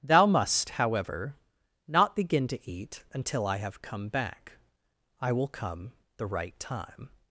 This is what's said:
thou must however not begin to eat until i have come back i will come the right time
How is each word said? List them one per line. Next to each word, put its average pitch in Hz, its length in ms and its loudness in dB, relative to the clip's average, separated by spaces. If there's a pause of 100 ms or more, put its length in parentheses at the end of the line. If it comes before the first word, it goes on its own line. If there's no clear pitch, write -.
thou 160 220 8
must 165 460 2
however 113 640 -2 (520)
not 175 280 4
begin 165 320 0
to - 220 -8
eat 90 340 -12 (100)
until 127 320 -2
i 98 120 0
have 101 260 -8
come 104 260 -8
back - 440 -6 (680)
i 127 120 0
will 127 160 0
come 87 460 -8 (240)
the 110 80 -4
right 90 340 -6
time - 520 -10 (180)